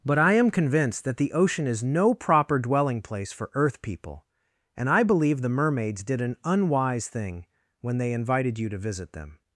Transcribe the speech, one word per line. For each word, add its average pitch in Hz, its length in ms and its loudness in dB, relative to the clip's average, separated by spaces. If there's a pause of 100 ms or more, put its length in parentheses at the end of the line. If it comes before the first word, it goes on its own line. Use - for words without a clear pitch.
But 143 140 2
I 165 160 4
am 233 160 4
convinced 147 540 0
that 127 140 -4
the 143 160 0
ocean 170 340 2
is 117 160 -2
no 170 300 2
proper 151 440 2
dwelling 127 440 0
place 98 300 -8
for - 220 -10
earth 143 280 0
people, 78 440 -10 (500)
and 123 140 -2
I 190 140 4
believe 156 380 2
the 123 80 -2
mermaids 120 540 -2
did 123 180 -2
an 123 220 -4
unwise 139 640 0
thing 92 380 -8 (360)
when 123 160 -2
they 120 160 -2
invited 120 440 -2
you 110 120 -4
to 101 80 -6
visit 95 360 -8
them." 76 260 -14 (160)